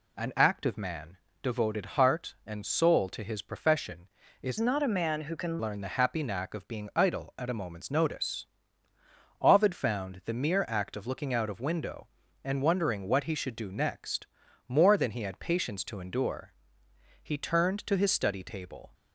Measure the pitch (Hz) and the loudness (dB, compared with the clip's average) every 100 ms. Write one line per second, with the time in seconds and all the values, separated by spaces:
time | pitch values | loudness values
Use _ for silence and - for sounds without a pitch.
0 | _ - 113 - 151 - 131 107 95 82 | _ -6 -4 4 2 4 -4 -2 -6 -6
1 | 80 92 _ _ 131 117 110 104 - - | -10 -16 _ _ -4 0 0 0 -4 4
2 | 131 156 - - - 104 98 - 170 151 | 4 4 -6 -16 -10 -8 -4 2 6 6
3 | 95 - 101 107 - - - 156 - 90 | 2 -4 -6 -6 -6 0 2 2 0 -12
4 | 90 _ - _ 127 165 226 277 277 190 | -16 _ -20 _ -6 0 0 2 2 2
5 | 165 156 151 165 170 165 110 104 95 - | 0 -2 -4 -4 -2 -2 -2 -4 -4 0
6 | 127 160 135 95 92 104 - 110 104 - | 2 2 -2 -4 -4 -8 -8 -8 -2 2
7 | 185 98 76 - 123 117 90 85 - 143 | 2 0 -8 -8 -6 -4 -6 -8 -2 0
8 | 160 - - - - _ _ _ _ _ | 0 -2 -6 -8 -12 _ _ _ _ _
9 | _ - _ _ 135 196 202 - 120 104 | _ -20 _ _ 6 6 6 2 -2 0
10 | 95 95 - 117 147 190 175 113 101 104 | -4 -6 -4 -2 0 0 0 -2 -2 -6
11 | 104 131 143 120 107 98 135 175 101 80 | -6 -4 -2 0 0 -2 -2 -2 -4 -8
12 | - _ _ _ 135 139 143 180 156 104 | -16 _ _ _ -4 2 2 4 2 0
13 | 95 131 143 156 139 113 104 98 147 - | 2 0 2 -4 -4 -4 -6 -2 -2 -4
14 | - - - _ _ _ - 127 185 202 | -8 -8 -10 _ _ _ 0 6 6 6
15 | 127 110 101 92 - 175 - 101 - 101 | 2 -2 -4 -6 -2 0 0 -6 -6 -6
16 | 90 123 120 73 - _ _ _ _ _ | -4 0 0 -2 -10 _ _ _ _ _
17 | _ - - 147 - 170 175 202 - 190 | _ -20 -6 -4 0 2 2 0 0 2
18 | 196 - 110 98 - 98 90 67 - _ | 2 2 0 -2 -8 -8 -8 -12 -14 _
19 | _ | _